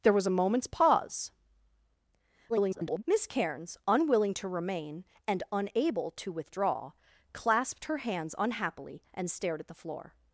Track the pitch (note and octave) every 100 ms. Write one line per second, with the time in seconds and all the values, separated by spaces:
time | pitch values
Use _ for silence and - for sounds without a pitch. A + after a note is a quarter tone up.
0 | A3 G3+ F#3+ F#3 F#3+ A#3+ - - D#4+ A3
1 | C#3+ - - _ _ _ _ _ _ _
2 | _ _ _ _ - A3+ G3 F#3+ E3 F#3
3 | A3+ G#4 - B3+ E3+ C#3 E3+ - - A#3
4 | D#4+ A3+ G3+ F#3+ F#3+ F3+ F3 F3+ D3+ D#3
5 | - _ - F#3+ - G3+ G3+ A3+ D#4+ A#3
6 | D#3+ - - E3 - F3+ G3 A#2+ B2+ -
7 | _ _ _ - A#3 A3+ B3+ - - D4+
8 | B3 F3+ D#3+ - G#3+ A3 F3 - C#3 C#3+
9 | _ - F3 - F#3 D#3 D3+ E3 E3 D3+
10 | - _ _